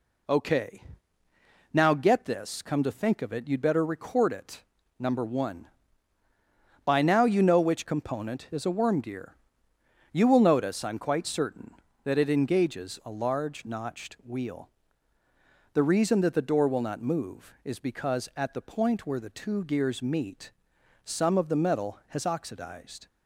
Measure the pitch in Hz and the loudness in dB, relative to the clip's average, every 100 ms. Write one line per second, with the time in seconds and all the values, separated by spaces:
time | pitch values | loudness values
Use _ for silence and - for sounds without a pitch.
0 | _ _ - 143 - 147 101 - - - | _ _ -2 -2 2 -2 -2 -14 -20 -20
1 | _ _ _ _ _ _ _ 156 160 147 | _ _ _ _ _ _ _ 2 4 4
2 | 165 240 - 104 - - - 143 135 - | 4 2 0 -8 -6 -12 -4 -2 -2 -2
3 | 220 202 110 117 143 135 151 156 160 156 | -2 -2 -4 -8 -4 0 2 2 -2 -6
4 | - 254 208 98 - - _ _ _ _ | -4 2 2 0 -12 -20 _ _ _ _
5 | 127 127 113 127 127 85 - _ _ _ | -4 -2 -2 -2 -4 -6 -18 _ _ _
6 | _ _ _ _ _ _ _ _ - 139 | _ _ _ _ _ _ _ _ 0 4
7 | 151 208 240 202 190 175 165 160 - 151 | 4 4 4 6 6 6 4 0 -2 -6
8 | - 117 110 127 - 156 185 185 233 175 | -4 -8 -6 -10 -8 -6 -4 0 0 0
9 | 110 98 - _ _ _ _ _ _ _ | -2 -12 -14 _ _ _ _ _ _ _
10 | _ 151 240 262 196 139 101 - 110 110 | _ 2 6 8 8 6 0 -6 -8 -6
11 | - 147 - - 127 - - - _ _ | -4 -4 -4 -4 -4 -6 -20 -20 _ _
12 | 139 139 143 147 135 185 170 95 92 - | -2 2 2 2 2 2 0 -2 -12 -14
13 | - 107 120 135 151 - 113 113 117 - | -14 -6 -4 -2 -6 -10 -10 -8 -8 -12
14 | - - 117 127 120 87 - _ _ _ | -18 -18 -10 -6 -6 -10 -18 _ _ _
15 | _ _ _ _ _ _ _ 147 143 196 | _ _ _ _ _ _ _ 2 4 4
16 | 220 214 180 151 135 151 143 127 120 104 | 4 4 2 0 0 2 2 2 -4 -4
17 | 120 165 95 95 - _ - 120 135 - | -2 -2 -4 -12 -20 _ -10 -8 -8 -6
18 | 143 127 - - 139 127 - - 226 226 | -4 -4 -4 -6 -6 -6 -10 -2 0 0
19 | - 131 110 - - 208 165 147 135 120 | -4 -8 -8 -10 -6 -4 -2 0 0 -2
20 | 123 160 101 - - _ _ _ _ _ | -2 -2 -4 -10 -20 _ _ _ _ _
21 | - - 165 190 160 151 180 135 101 - | -12 -2 2 2 0 0 0 0 -4 -10
22 | _ 147 175 165 - 107 85 87 87 - | _ -6 -4 -6 -10 -14 -14 -14 -18 -20
23 | - _ | -20 _